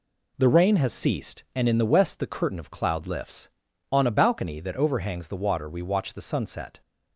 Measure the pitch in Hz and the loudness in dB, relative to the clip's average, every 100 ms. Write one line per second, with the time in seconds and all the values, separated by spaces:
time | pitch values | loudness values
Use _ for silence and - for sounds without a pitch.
0 | _ _ _ - 131 151 190 202 131 - | _ _ _ 2 4 6 6 4 2 2
1 | 147 82 - - _ 131 120 117 110 160 | 0 0 -4 -10 _ 0 2 4 4 4
2 | 190 - - - 160 90 78 - 98 82 | 4 -2 -8 -2 -4 -4 -10 -4 -2 -2
3 | 87 82 - - - _ _ _ _ 139 | -4 -6 -6 -10 -10 _ _ _ _ 0
4 | 131 110 208 233 87 76 92 90 147 127 | 2 4 2 2 -6 -4 -6 -2 0 0
5 | 95 90 - 92 101 85 76 87 87 98 | -2 -6 -6 -4 -2 -2 -4 -6 -2 -2
6 | - - - 143 110 - 60 - _ _ | -4 -6 -4 -2 -4 -6 -10 -14 _ _
7 | _ | _